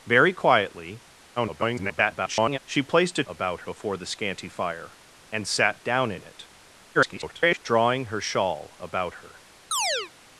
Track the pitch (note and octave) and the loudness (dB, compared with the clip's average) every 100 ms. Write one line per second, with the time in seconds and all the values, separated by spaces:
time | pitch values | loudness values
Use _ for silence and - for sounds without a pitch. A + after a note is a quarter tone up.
0 | - A#2+ E3 F3+ D#3 A#2+ F#2+ F#2 E2 A2+ | 4 6 6 4 4 6 4 -6 -14 -14
1 | - - - A#2+ A2+ - A2+ A#2+ G2 F#2 | -18 -20 -8 -2 -2 0 -2 0 -4 0
2 | G#2 F2 F#2+ - A2+ C3+ - D3+ C3 E3+ | 0 0 -2 2 0 0 -2 -4 2 2
3 | F3+ E3+ C3 E2 F#2 E2+ - F2 A2 F#2 | 2 -2 -4 -4 -4 -4 -8 -6 -4 -4
4 | F2+ - G#2 F2+ F#2 - F2+ E2 D2+ - | -6 -6 -6 -6 -10 -6 -6 -6 -14 -20
5 | - - - G#2+ G#2 - G#2+ - - B2 | -20 -20 -8 -6 -4 2 2 2 -2 0
6 | B2 E2+ D#2+ - - - - - - D#3+ | 0 -4 -10 -20 -20 -20 -20 -20 -2 2
7 | - - D#3 - E3+ E3+ - A#2 A#2 B2+ | 2 0 -12 0 0 0 2 4 4 0
8 | A#2+ G#2+ - A#2+ F#2+ D2+ D2+ - F2+ F#2 | -4 -6 -2 0 0 -2 -10 -12 -6 -4
9 | F2 - - - - - - - G5 C5+ | -4 -8 -20 -20 -20 -20 -8 -4 -2 -2
10 | F4+ - - | -6 -14 -20